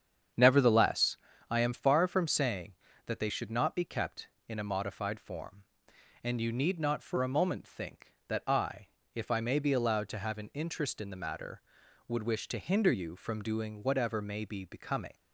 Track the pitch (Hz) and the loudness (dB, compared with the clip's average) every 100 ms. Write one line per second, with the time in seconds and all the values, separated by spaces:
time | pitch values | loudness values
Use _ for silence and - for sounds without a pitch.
0 | _ _ _ - 127 139 123 110 101 - | _ _ _ 6 8 8 6 6 6 4
1 | - - _ - - 117 120 123 139 147 | -2 -2 _ -20 -4 0 0 2 4 4
2 | 180 185 170 - 135 98 85 - _ - | 4 0 0 0 0 -2 -6 -16 _ -18
3 | - 113 110 - 104 113 143 - 175 - | -8 -2 -2 -2 -2 0 0 0 -2 -2
4 | 87 - - _ - 107 104 95 101 - | -4 -6 -20 _ -10 -6 -2 -2 -2 -4
5 | 101 107 - 87 53 101 - _ - - | -4 -4 -8 -8 -10 -14 -20 _ -20 -20
6 | - - 120 120 117 117 147 175 147 147 | -20 -8 -4 -2 -2 0 -2 0 -2 -2
7 | - 156 127 135 185 110 - - 85 - | -2 -2 0 2 0 -2 -8 -8 -8 -8
8 | - _ - 107 - 135 90 - - _ | -20 _ -6 -4 0 0 0 -8 -16 _
9 | _ 117 - 113 113 143 143 131 117 107 | _ -8 -2 0 2 0 2 2 2 0
10 | 107 101 110 107 107 139 165 - 147 - | -2 -6 -4 -6 -8 -6 -6 -4 -4 -4
11 | 101 92 80 78 95 95 _ - - _ | -8 -6 -6 -6 -8 -12 _ -20 -20 _
12 | - 117 110 113 - 117 - 202 202 107 | -4 -2 0 -2 -4 -8 0 2 4 2
13 | 82 87 - 107 107 110 107 104 113 135 | -4 -6 -6 -4 -2 -2 -4 -4 -2 0
14 | 117 110 104 104 110 101 92 - - 135 | 0 -2 -4 -6 -4 -6 -8 -12 -4 -4
15 | 90 - _ | -4 -14 _